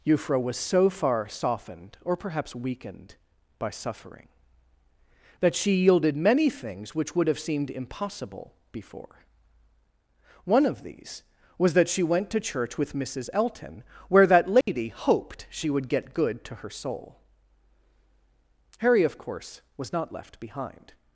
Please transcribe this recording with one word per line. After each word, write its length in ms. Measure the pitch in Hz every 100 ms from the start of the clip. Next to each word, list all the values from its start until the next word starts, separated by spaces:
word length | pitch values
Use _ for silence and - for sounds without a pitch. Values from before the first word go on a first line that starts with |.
Euphra 360 | - 151 - 135
was 160 | 123 120
so 320 | - 185 190
far 380 | 190 143 117 104
softened, 680 | - 135 113 - 85 95 -
or 140 | 175 175
perhaps 380 | 202 156 139
weakened, 600 | 123 127 123 107 92 92 - _ _ _ _
by 100 | 110
suffering, 580 | - 123 110 - - - _ _ _ _ _ _ _ _ _ _ _
that 160 | 180
she 180 | - 202
yielded 440 | 190 185 180 151 143
many 320 | 180 262 311
things 460 | - 117 92 104
which 200 | 156 151
would 120 | 175 156
have 120 | 143
seemed 300 | - 147 143
impossible 840 | 131 - - 202 - 113 95 - _ _
before. 520 | 113 - - - _ _ _ _ _ _ _ _ _ _ _ _ -
One 220 | - 233
of 180 | 285 110
these 380 | 82 - - - _ _ _ -
was 140 | 180
that 160 | 160 170
she 120 | -
went 300 | 165 175 202
to 80 | 220
church 400 | - 135 120 -
with 160 | 143
Missus 340 | 143 131 135 120
Elton, 500 | 202 233 - 69 85 - - -
where 160 | 190
that 240 | 190 180 180
lady 400 | 226 - 123 113
hoped 560 | - - 156 - - -
she 180 | - 160
would 200 | 139 127
get 260 | 135 -
good 280 | - 135 113
to 100 | -
her 140 | 113 101
soul. 500 | - 139 107 - - _ _ _ _ _ _ _ _ _ _ _ _ _ _ _ _
Harry 240 | 240 233
of 160 | 156 -
course 420 | - 90 - - _ -
was 160 | 123
not 180 | 170 160
left 280 | 90 - -
behind. 540 | 113 139 123 - - _ _